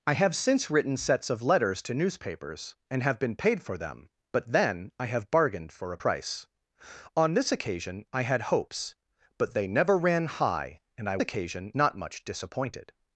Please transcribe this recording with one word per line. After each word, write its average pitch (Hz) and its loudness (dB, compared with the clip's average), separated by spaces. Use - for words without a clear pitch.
I 147 4
have 170 4
since - 2
written 139 4
sets - 0
of 117 -2
letters 120 2
to 123 -6
newspapers, 95 -4
and 131 0
have 131 2
been 117 0
paid 208 2
for 95 -6
them; 76 -10
but 117 0
then 113 2
I 131 -4
have 113 -4
bargained 98 2
for 90 -8
a 87 -8
price. - -2
On 160 4
this 262 2
occasion 92 -4
I 127 -2
had 123 0
hopes; - -2
but - 0
they 104 0
never 165 4
ran 170 2
high, 82 -2
and 104 -4
I 98 -2
occasion 92 -4
not 143 2
much 85 -10
disappointed. - -8